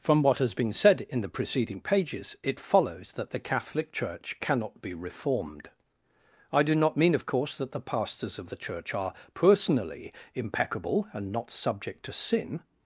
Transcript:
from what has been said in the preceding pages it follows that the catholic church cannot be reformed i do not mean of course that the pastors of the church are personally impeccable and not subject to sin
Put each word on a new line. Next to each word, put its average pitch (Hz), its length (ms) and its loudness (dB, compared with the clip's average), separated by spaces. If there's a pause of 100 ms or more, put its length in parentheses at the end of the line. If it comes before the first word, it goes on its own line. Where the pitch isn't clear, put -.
from 151 220 6
what 139 160 4
has 127 160 0
been 113 180 0
said 185 280 6
in 123 200 -2
the 98 80 -4
preceding 110 500 -2
pages - 640 -2
it 135 180 -2
follows 95 520 2
that - 180 -6
the 127 100 -6
catholic - 520 -2
church - 480 -6
cannot 117 420 0
be 90 140 -6
reformed 87 760 -4 (800)
i 147 120 4
do 156 100 2
not 156 240 4
mean 165 160 6
of 135 140 -2
course 135 320 -2
that 131 120 -4
the - 80 -6
pastors - 600 -4
of 92 100 -12
the 90 60 -8
church - 400 -8
are 95 180 -2 (220)
personally 135 760 2 (220)
impeccable 110 800 -2
and 101 180 -4
not 117 200 -4
subject - 540 -4
to - 60 -8
sin - 500 -2 (240)